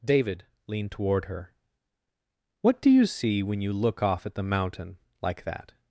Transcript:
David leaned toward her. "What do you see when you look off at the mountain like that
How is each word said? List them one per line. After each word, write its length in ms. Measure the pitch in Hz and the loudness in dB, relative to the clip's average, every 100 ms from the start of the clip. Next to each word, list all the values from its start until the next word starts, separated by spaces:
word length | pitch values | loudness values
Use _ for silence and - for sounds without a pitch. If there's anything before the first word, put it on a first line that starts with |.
David 420 | 117 139 110 90 - _ - | 2 0 0 -6 -12 _ -8
leaned 240 | 107 101 | -6 -6
toward 340 | - 98 98 | -4 0 0
her. 280 | 92 90 90 _ _ _ _ _ _ _ _ _ _ _ | -2 -12 -12 _ _ _ _ _ _ _ _ _ _ _
"What 200 | 220 262 | 0 4
do 80 | 269 | 6
you 160 | 262 | 6
see 380 | 220 - 117 104 | 6 0 0 0
when 180 | 98 104 | 0 -2
you 120 | 101 | -2
look 280 | 101 113 - | 0 -2 0
off 240 | 101 90 | -2 -2
at 100 | 101 | -4
the 80 | - | -6
mountain 540 | 98 98 92 - 90 95 _ _ | -2 0 -2 -6 -14 -16 _ _
like 220 | 90 - | -6 -6
that 300 | - - - _ _ | -8 -10 -14 _ _